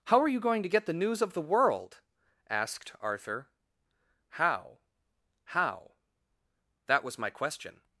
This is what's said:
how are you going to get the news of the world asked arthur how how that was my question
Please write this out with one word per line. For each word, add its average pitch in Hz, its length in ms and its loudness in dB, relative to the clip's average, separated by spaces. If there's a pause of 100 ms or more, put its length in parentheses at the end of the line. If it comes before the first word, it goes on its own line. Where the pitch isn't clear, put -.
how 233 160 6
are 311 60 2
you 262 120 0
going 226 240 0
to 185 60 -4
get 214 160 2
the 170 80 -2
news 208 280 0
of 202 120 0
the 180 80 -2
world 156 600 0 (480)
asked - 520 -4
arthur 107 480 -6 (800)
how 117 500 -2 (680)
how 139 480 -2 (920)
that 135 180 4
was 127 140 -8
my 110 120 -2
question 95 520 -8 (200)